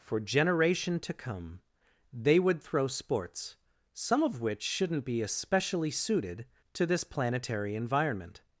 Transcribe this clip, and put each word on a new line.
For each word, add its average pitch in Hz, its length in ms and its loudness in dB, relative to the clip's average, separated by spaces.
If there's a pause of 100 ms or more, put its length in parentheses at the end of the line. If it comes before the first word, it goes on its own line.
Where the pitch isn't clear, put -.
For - 180 -2
generation 165 800 2
to - 120 -8
come 90 480 -8 (500)
they 135 260 4
would 180 240 4
throw 139 260 0
sports, - 680 -4 (380)
some 277 300 0
of 190 180 -2
which 107 200 0
shouldn't 165 440 -2
be 117 160 -2
especially 190 680 0
suited 120 560 -2 (280)
to 180 120 0
this 170 200 0
planetary 120 720 -2
environment. 117 680 -2 (180)